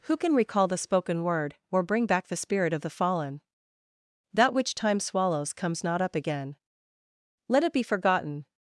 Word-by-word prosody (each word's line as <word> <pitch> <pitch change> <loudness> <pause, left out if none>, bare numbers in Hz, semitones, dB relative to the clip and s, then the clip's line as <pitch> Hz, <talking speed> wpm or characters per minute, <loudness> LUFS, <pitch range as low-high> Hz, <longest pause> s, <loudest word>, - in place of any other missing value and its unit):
Who 315 0 +1
can 335 0 +1
recall 215 -6 +3
the 185 0 -3
spoken 175 -2 0
word, 160 -4 -1
or 185 0 +2
bring 215 +6 +1
back 180 -4 +1
the 175 - -5
spirit 175 -1 0
of 160 - -2
the 165 - -6
fallen? 155 -4 -2 0.9
That 245 +4 +5
which 260 -1 0
Time 210 -2 +1
swallows 175 -6 -1
comes 170 -3 -4
not 175 0 -1
up 185 -2 -2
again. 145 -2 -4 0.9
Let 270 +5 +4
it 340 - 0
be 265 -4 +2
forgotten! 185 -9 0
185 Hz, 180 wpm, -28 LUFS, 165-210 Hz, 0.9 s, That